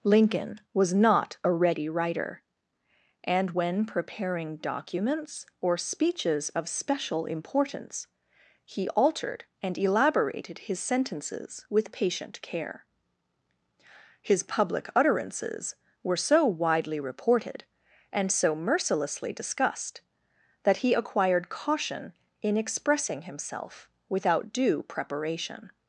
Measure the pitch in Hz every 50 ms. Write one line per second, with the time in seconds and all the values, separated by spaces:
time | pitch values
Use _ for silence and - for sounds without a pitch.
0 | _ 208 202 220 220 214 - 170 - - - - _ _ _ 190 196 170 180 196
1 | 214 226 196 156 - - - _ - 185 175 165 175 175 165 - 151 156 156 170
2 | 170 170 170 - - - 180 - _ _ _ _ _ _ _ _ _ _ _ _
3 | _ _ _ _ - - 180 185 190 185 165 175 175 175 180 202 220 220 - -
4 | 165 - - - 208 185 180 170 165 156 156 156 - 151 127 127 - - - 180
5 | 202 247 302 320 311 - - - - _ _ _ - 180 175 175 - - - _
6 | 302 349 349 - - 175 151 147 147 - _ 170 170 - - - - - - 277
7 | - - - 160 165 - 160 160 160 - - - 185 180 - - - - - -
8 | - _ _ _ _ _ _ _ _ _ _ _ _ - - - 190 - - 208
9 | 247 320 311 - - - - - - _ _ _ - 190 185 - 196 196 196 214
10 | 262 302 302 208 151 139 - - - - 170 - - - 185 - - - 247 254
11 | 262 - 185 147 - - - - - - - - - _ 208 214 220 - - -
12 | 202 185 175 - - - - - - - - 170 - - - - _ _ _ _
13 | _ _ _ _ _ _ _ _ _ _ _ _ _ _ _ _ _ - - -
14 | - - _ _ _ - 202 180 - - - - 208 170 175 156 - - - 240
15 | 285 311 214 131 - 190 - - - - 50 50 - - - _ _ _ _ _
16 | _ 180 180 165 - - 285 330 320 240 180 156 170 165 160 165 156 156 156 151
17 | 139 131 - - - - 240 226 - - - - - _ _ _ _ _ _ _
18 | _ _ - 202 190 190 - - - 165 151 156 165 202 302 359 - - 202 151
19 | 143 143 - - - 101 - - - - - - 269 - - - - - _ -
20 | _ _ _ _ _ _ _ _ _ _ _ _ _ 196 190 - - 247 - 233
21 | 220 - - 214 190 185 180 180 180 _ - - - 294 302 302 - - - -
22 | - - - _ _ _ _ _ - 214 208 220 220 220 - - _ 294 294 285
23 | - - 147 135 165 185 147 147 - - - 107 - - - - - _ _ _
24 | _ _ 190 190 - 185 165 - - - - 247 269 233 160 143 - - - -
25 | 139 _ 143 147 156 160 165 165 - - - - - 180 _ _ _